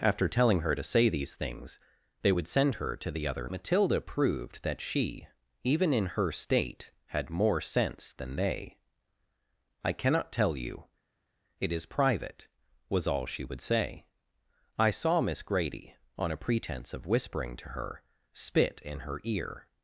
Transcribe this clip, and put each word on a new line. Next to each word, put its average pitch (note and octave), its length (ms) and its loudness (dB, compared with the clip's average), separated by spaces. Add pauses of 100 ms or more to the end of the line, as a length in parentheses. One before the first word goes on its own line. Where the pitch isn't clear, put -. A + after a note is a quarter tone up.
After G2+ 260 2
telling A2 340 4
her D2+ 120 0
to C#2+ 100 -2
say A#2+ 260 4
these C#2+ 260 -2
things - 440 -8 (440)
they G2+ 80 6
would F2 180 2
send C#3 280 2
her A#1+ 220 -4
to - 120 -6
the D2+ 160 -4
other B1+ 240 -2
Matilda B2+ 500 2
proved D2+ 600 -2
that D2+ 180 -2
she, E2+ 460 -4 (380)
even D#3 280 2
in G#2+ 140 2
her F2+ 240 0
state, - 640 -2 (140)
had D2 220 -2
more F2 320 2
sense - 540 -2
than C2 220 -6
they. D#2+ 420 -2 (1040)
"I F#2 80 2
cannot C#3+ 400 0
tell F#2 240 2
you. A#1+ 300 -8 (760)
It F#2 100 0
is E2 160 -2
private," - 640 0 (400)
was F2+ 180 2
all C#2+ 200 2
she - 180 -6
would C2 160 -6
say. - 480 -2 (680)
I A2 140 4
saw E3 300 2
Miss F#2+ 220 0
Grady, F2 540 -2 (220)
on F2 140 0
a D#2 120 -6
pretense D#2 480 -2
of C2+ 140 -8
whispering D2+ 520 -2
to - 120 -14
her, A1 320 -8 (300)
spit - 480 0
in D2 200 -6
her C#2+ 220 -6
ear. F#2 480 -6 (140)